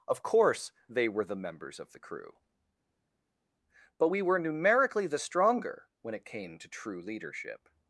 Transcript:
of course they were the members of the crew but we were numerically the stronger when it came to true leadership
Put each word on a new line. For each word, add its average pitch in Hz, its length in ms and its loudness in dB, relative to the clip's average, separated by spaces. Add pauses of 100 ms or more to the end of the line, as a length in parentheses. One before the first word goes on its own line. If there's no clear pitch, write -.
of - 160 -2
course 208 480 4 (180)
they 120 200 2
were 104 160 0
the 98 100 -6
members 82 440 -10
of - 120 -14
the - 80 -20
crew - 380 -14 (1600)
but 160 100 4
we 190 160 2
were 180 160 4
numerically 196 680 2
the 147 120 -2
stronger - 720 0 (140)
when 113 120 -6
it 104 100 -10
came 90 340 -12
to 87 100 -20
true 90 340 -10
leadership 87 680 -10 (200)